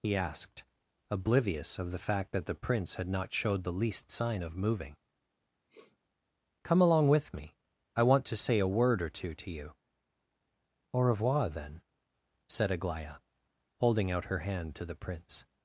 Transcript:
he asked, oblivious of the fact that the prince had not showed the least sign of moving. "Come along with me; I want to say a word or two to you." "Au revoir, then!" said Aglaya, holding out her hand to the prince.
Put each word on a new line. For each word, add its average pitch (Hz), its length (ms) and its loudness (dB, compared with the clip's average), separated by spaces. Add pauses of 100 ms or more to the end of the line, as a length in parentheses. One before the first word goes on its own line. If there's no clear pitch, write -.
he 104 120 2
asked, - 480 -4 (460)
oblivious 104 680 0
of 90 140 -4
the 92 80 -4
fact 98 320 -2
that 95 140 -2
the 87 100 -4
prince 110 400 -2
had 90 120 -4
not 95 260 -2
showed 98 300 -2
the 87 100 -4
least 104 360 -2
sign 117 320 -2
of 82 140 -8
moving. 95 400 -2 (1700)
"Come 175 180 4
along 160 280 6
with 147 240 4
me; 76 220 -12 (400)
I 117 80 2
want 131 240 6
to 110 100 -2
say 113 220 4
a 95 80 4
word 113 340 2
or 80 80 -2
two 82 260 -6
to - 160 -12
you." 76 240 -10 (1160)
"Au 127 80 0
revoir, 123 480 2
then!" 78 340 -10 (680)
said 101 220 0
Aglaya, 82 460 -4 (640)
holding 110 320 2
out 90 140 -2
her 92 140 -2
hand 85 360 -4
to 87 100 -8
the 82 100 -8
prince. - 500 -10 (200)